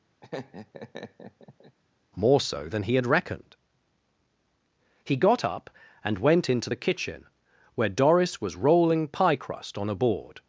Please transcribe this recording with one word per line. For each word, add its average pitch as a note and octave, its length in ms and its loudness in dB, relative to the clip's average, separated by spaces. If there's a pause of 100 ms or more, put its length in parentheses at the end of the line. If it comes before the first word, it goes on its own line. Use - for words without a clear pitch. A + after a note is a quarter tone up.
(2250)
More B2 240 4
so D2 300 -6
than G#2 140 -4
he A#2+ 120 0
had B2 100 0
reckoned. C3+ 500 -4 (1500)
He C#3 120 0
got G3 280 4
up F#2+ 260 -6 (340)
and G#2+ 140 -2
went D#3 320 4
into A#2+ 200 -2
the A#2 80 -4
kitchen - 500 -6 (500)
where A2 140 0
Doris D#3+ 520 2
was F2 160 -6
rolling D#3+ 500 4
pie E3 300 2
crust - 400 -12
on G2+ 120 -4
a G2+ 60 -2
board. F#2 440 -2 (100)